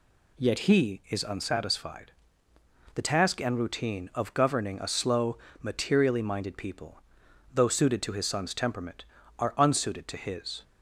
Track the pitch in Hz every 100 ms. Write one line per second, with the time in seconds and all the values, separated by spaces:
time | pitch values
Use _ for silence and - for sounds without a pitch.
0 | _ _ _ - 123 110 - 202 113 95
1 | - 107 110 98 - 113 101 - - 58
2 | - _ _ _ _ _ _ _ - -
3 | - 156 185 - 123 120 113 - 120 98
4 | 90 - 107 - 135 135 101 98 98 -
5 | 127 120 117 117 - - 110 - - 139
6 | 139 120 107 98 95 - 98 - 78 -
7 | _ _ - - - 127 120 - 143 113
8 | - 101 90 101 90 - 123 104 87 -
9 | - - - - 117 - 147 139 - 92
10 | - - - 87 - - - _